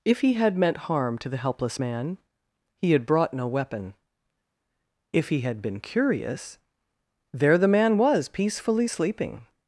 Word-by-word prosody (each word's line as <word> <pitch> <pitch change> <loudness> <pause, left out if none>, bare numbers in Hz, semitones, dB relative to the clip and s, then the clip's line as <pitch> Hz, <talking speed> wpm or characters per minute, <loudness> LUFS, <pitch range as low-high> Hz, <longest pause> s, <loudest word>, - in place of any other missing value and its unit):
If 235 +2 +2
he 265 -2 +4
had 220 -5 +2
meant 175 -2 +2
harm 130 -8 -2
to 135 - -9
the 135 - -4
helpless 125 -1 -4
man, 130 +8 -5 0.6
he 180 -4 +3
had 140 -5 +3
brought 160 +1 +2
no 125 -2 -4
weapon; 115 -7 -5 1.2
if 160 - +1
he 150 -4 0
had 120 -4 -5
been 100 -1 -7
curious, 245 - -2 0.7
there 145 +4 +5
the 195 +2 +4
man 215 +2 +5
was 275 +6 +3
peacefully 220 +4 -1
sleeping! 170 - -4
155 Hz, 155 wpm, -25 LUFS, 125-210 Hz, 1.2 s, there